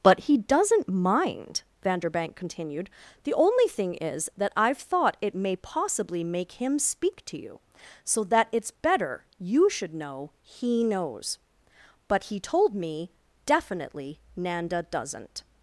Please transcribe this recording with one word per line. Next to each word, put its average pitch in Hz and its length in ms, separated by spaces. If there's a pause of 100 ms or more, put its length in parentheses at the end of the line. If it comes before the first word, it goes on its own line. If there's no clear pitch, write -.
But 185 180
he 294 160
doesn't 370 520
mind," 190 720 (200)
Vanderbank 170 520
continued. 165 540 (340)
"The 294 100
only 453 340
thing 185 280
is 156 420
that 202 180
I've 233 220
thought 330 440
it 208 140
may 190 200
possibly 185 680
make 175 300
him 269 260
speak - 460
to - 120
you, - 220 (440)
so - 220
that 226 260
it's 233 200
better 240 540 (120)
you 254 320
should 170 240
know 147 380 (100)
he 240 420
knows. 185 540 (720)
But 196 180
he 208 140
told 320 360
me 165 360 (340)
definitely 156 760 (160)
Nanda 175 480
doesn't." 117 600 (200)